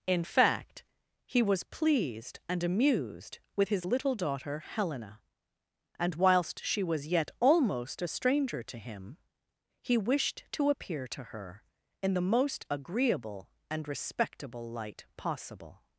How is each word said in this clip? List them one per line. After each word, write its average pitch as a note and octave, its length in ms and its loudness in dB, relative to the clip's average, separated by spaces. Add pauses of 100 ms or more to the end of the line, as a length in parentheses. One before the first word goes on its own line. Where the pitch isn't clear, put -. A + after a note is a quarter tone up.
In F3+ 160 2
fact, D#3+ 600 2 (420)
he A#3+ 160 2
was G3 220 2
pleased F3+ 840 0
and F3 160 0
amused F3 760 0 (160)
with G3 140 2
his F#3+ 180 0
little B3+ 320 2
daughter, D3 420 -2
Helena; B2 640 -4 (760)
and E3+ 200 0
whilst F3+ 480 4
she - 180 0
was D#3 240 -2
yet E3 320 0
almost A3 640 4
a - 60 -2
stranger C4 540 0
to - 160 -10
him, G2+ 400 -10 (640)
he A#3+ 160 2
wished A#3 540 -2
to C#4+ 180 0
appear D3+ 400 -2
to B2+ 160 -8
her G2 380 -10 (400)
in F#3+ 100 2
the F3+ 80 2
most A#3+ 480 0
agreeable C#3+ 840 -2 (200)
and D#3 160 -2
respectable B2 800 -4
light A2+ 360 -8 (100)
possible. G2 680 -8 (140)